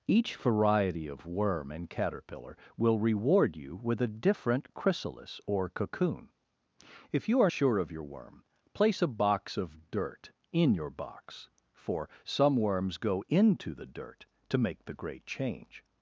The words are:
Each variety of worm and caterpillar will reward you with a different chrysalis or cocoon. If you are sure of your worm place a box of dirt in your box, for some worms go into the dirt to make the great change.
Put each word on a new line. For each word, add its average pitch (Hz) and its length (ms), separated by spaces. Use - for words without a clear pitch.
Each 220 280
variety 104 720
of 69 180
worm 87 460
and 82 180
caterpillar 73 680
will 113 220
reward 113 560
you 76 260
with 117 200
a 123 60
different 120 680
chrysalis - 720
or 95 240
cocoon. 110 600
If - 180
you 247 120
are 190 80
sure 131 300
of 82 140
your 80 120
worm 69 400
place 214 280
a 170 60
box 104 500
of 80 320
dirt - 420
in 165 220
your 78 160
box, - 600
for 82 360
some 143 320
worms 95 420
go 98 320
into 175 440
the 73 120
dirt - 400
to 135 80
make 101 280
the 78 80
great 73 320
change. - 580